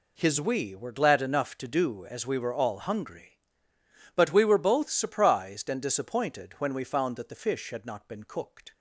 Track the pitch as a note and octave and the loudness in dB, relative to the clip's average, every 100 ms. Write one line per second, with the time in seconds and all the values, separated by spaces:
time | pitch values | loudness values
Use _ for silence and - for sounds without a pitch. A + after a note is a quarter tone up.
0 | _ - E3 D3 D#3+ A#3+ G#2+ F#2+ A#2+ A#2+ | _ -2 0 0 -2 -2 -4 -10 -12 2
1 | D3 C#3+ C3 C#3+ B2+ - B2+ D3 E3 G2+ | 4 6 4 0 -2 -8 -4 0 0 -4
2 | F2 A#2+ B2 C3+ A#2+ B2 B2+ G2+ - G#3+ | -10 -10 -4 -2 -2 0 0 0 -4 -4
3 | D#3 - - _ _ _ _ _ _ _ | -4 -12 -20 _ _ _ _ _ _ _
4 | - - E3 F3+ G#3+ G3+ F3+ C4 D4 - | -6 2 6 6 6 4 4 2 0 -4
5 | A3 - G3 G#2+ F#2+ G2+ - C3 C3 - | -6 4 4 4 -2 -10 -6 -4 -2 -4
6 | A#2+ A#3 G#3 G#2+ F#2 - C#3+ C3 B2 C#3+ | -2 -2 -4 -8 -16 -6 -4 -4 -2 -2
7 | C3 B2 A#2 A2+ A3 E3+ - A2+ A2+ G#2 | -2 -6 -12 -6 -4 -4 -6 -10 -10 -14
8 | _ G#2+ G#2+ E3+ - - - _ | _ -16 -10 -10 -10 -16 -20 _